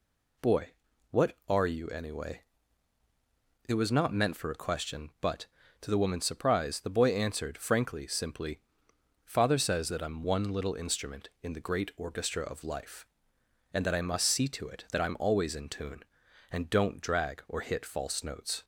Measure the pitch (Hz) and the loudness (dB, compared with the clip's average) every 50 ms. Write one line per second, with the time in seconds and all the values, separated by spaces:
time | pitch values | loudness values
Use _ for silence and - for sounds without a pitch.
0 | _ _ _ _ _ _ _ _ - 120 107 - - - _ _ _ _ _ _ | _ _ _ _ _ _ _ _ 4 4 4 4 2 -6 _ _ _ _ _ _
1 | _ _ - 110 160 - - _ _ - 98 98 95 87 85 80 82 - - 78 | _ _ 2 2 2 2 0 _ _ 2 4 4 4 4 2 -2 -4 -6 -6 -6
2 | 82 78 76 71 76 76 - - _ _ _ _ _ _ _ _ _ _ _ _ | -6 -6 -6 -6 -6 -6 -8 -10 _ _ _ _ _ _ _ _ _ _ _ _
3 | _ _ _ _ _ _ _ _ _ _ _ _ _ - 117 110 113 101 120 143 | _ _ _ _ _ _ _ _ _ _ _ _ _ -2 2 2 2 4 4 2
4 | 170 - 101 101 104 95 82 - - 80 78 - - - 87 82 - - - 73 | 2 2 2 2 2 0 0 -4 -6 -6 -6 -4 -2 -2 -2 -2 -4 -6 -8 -8
5 | 76 76 _ _ - 87 80 - - _ _ _ - - _ _ - - 107 101 | -10 -12 _ _ 0 0 0 -2 -10 _ _ _ -20 -20 _ _ -2 2 4 4
6 | 101 95 90 85 - - - _ - 135 120 90 78 71 73 - _ 98 92 110 | 4 4 2 0 -2 -4 -4 _ 4 4 4 4 4 -2 -6 -6 _ 0 4 6
7 | 123 131 95 101 107 107 - - 90 76 - - - - 113 113 123 - - 78 | 6 6 6 2 0 0 -2 -4 -6 -6 -8 -10 0 2 2 2 2 0 -4 -10
8 | 69 - - - 90 80 76 - 80 78 76 - _ _ _ _ _ _ _ _ | -8 -4 -4 -4 -4 -4 -6 -6 -6 -6 -6 -8 _ _ _ _ _ _ _ _
9 | _ _ _ _ _ - - 120 117 127 147 139 - - 92 85 80 - 87 78 | _ _ _ _ _ -2 2 4 4 4 4 2 2 2 2 0 0 -2 -4 -4
10 | 80 78 78 80 80 87 95 95 101 101 98 98 92 95 - - 85 87 - - | -4 -6 -6 -4 0 2 2 2 2 0 -2 0 0 -2 -2 -2 -4 -4 -4 -4
11 | - 69 69 69 - - _ _ - 87 82 76 - - 90 92 98 - - - | -4 -10 -10 -12 -14 -18 _ _ -8 -8 -8 -6 -4 -2 -2 -2 -2 -4 -6 -8
12 | 85 85 - - - - - 85 78 - - - - 78 73 69 - - - - | -10 -8 -6 -4 -4 -2 -2 -2 -4 -4 -8 -8 -6 -6 -6 -6 -6 -10 -16 -18
13 | - _ _ _ _ _ _ _ _ _ _ _ _ _ - 98 92 92 87 87 | -18 _ _ _ _ _ _ _ _ _ _ _ _ _ -4 0 0 2 2 0
14 | 87 87 87 90 - - - - 131 139 - - - 64 67 - - - - 80 | 0 0 0 2 2 2 2 2 0 0 -2 -6 -8 -8 -10 -14 -8 -2 0 0
15 | 85 87 87 - - 104 110 101 87 78 76 76 71 73 - - 76 71 69 - | 2 0 0 0 2 4 4 4 4 0 -2 -6 -8 -8 -8 -8 -8 -8 -8 -12
16 | - _ _ _ _ _ - - - _ - 90 85 82 - 101 101 98 - - | -18 _ _ _ _ _ -20 -20 -14 _ -4 -4 -2 4 4 6 6 4 0 -4
17 | - - 85 85 80 71 69 - - - - - - - - - - - - - | -2 0 2 2 2 0 -4 -10 -12 -6 -6 -6 -2 -2 -4 -4 -4 -4 -6 -6
18 | 67 67 - - - 78 67 - - - - - - | -4 -4 -6 -6 -6 -6 -8 -8 -6 -6 -6 -6 -6